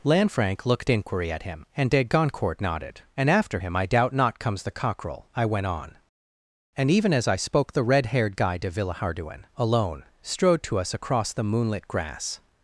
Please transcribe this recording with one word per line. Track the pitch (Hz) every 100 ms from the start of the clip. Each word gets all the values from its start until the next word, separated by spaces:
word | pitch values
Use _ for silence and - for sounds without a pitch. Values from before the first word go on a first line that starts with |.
Lanfranc | 139 170 208 - 101 95
looked | 127 123 -
inquiry | 113 - 95 85
at | 80
him, | 98 78 - -
and | 131
de | 139
Goncourt | 123 160 156 - 101 80
nodded. | 95 78 64 - _
"And | - 135
after | 196 208 92
him | 92 90
I | 95
doubt | 120 127
not | 135 123 -
comes | 120 98
the | -
cockerel," | - 123 98 85 - - -
I | 113
went | 107 95
on. | 82 69 - _ _ _ _ _ _ _ -
And | 135
even | 202 208
as | 139 110
I | 95
spoke | - 147 139
the | -
red | 120 139 123
haired | 135 107 95
Guy | 98 90
de | 95
Villehardouin, | 87 92 85 98 82 78 - - -
alone, | 117 117 95 73 - _
strode | - - 185 170
to | - 107
us | 90
across | 107 - 123 104
the | -
moonlit | 107 110 113 101 -
grass. | 101 78 64 - - _ _